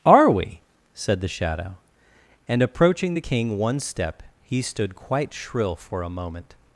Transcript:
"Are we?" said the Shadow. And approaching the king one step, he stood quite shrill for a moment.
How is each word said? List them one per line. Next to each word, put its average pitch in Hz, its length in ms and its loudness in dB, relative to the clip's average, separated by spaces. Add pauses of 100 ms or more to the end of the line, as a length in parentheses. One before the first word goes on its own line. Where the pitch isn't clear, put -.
"Are 254 240 10
we?" 98 320 -2 (320)
said 98 280 -2
the 95 60 -2
Shadow. 85 500 -4 (720)
And 120 140 0
approaching 175 540 2
the 170 80 -4
king 117 380 -2
one 113 220 0
step, - 420 -6 (240)
he 127 160 -4
stood 101 340 -6
quite - 380 -6
shrill 101 420 -4
for 92 280 -8
a 85 60 -8
moment. 85 480 -12 (180)